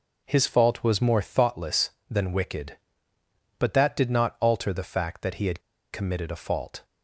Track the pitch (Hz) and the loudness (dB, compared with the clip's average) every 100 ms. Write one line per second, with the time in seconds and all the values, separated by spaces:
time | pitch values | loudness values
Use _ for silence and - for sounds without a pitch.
0 | _ _ - 143 - - 117 - 117 104 | _ _ -2 0 2 4 4 4 0 2
1 | 120 113 - - 120 - 80 - - _ | 2 2 0 0 0 0 -4 -4 -4 _
2 | _ 104 92 92 90 82 73 - _ _ | _ -2 0 -2 -4 -6 -8 -14 _ _
3 | _ _ _ _ _ _ 120 135 139 - | _ _ _ _ _ _ 0 2 2 0
4 | 123 120 117 _ 117 117 - 92 87 92 | 0 2 0 _ 2 2 -2 -4 -4 -4
5 | 85 - 95 - 98 85 _ _ _ - | -4 -4 -6 -2 -4 -4 _ _ _ -6
6 | 98 87 82 82 - 82 65 - _ _ | -4 -4 -4 -8 -4 -4 -4 -14 _ _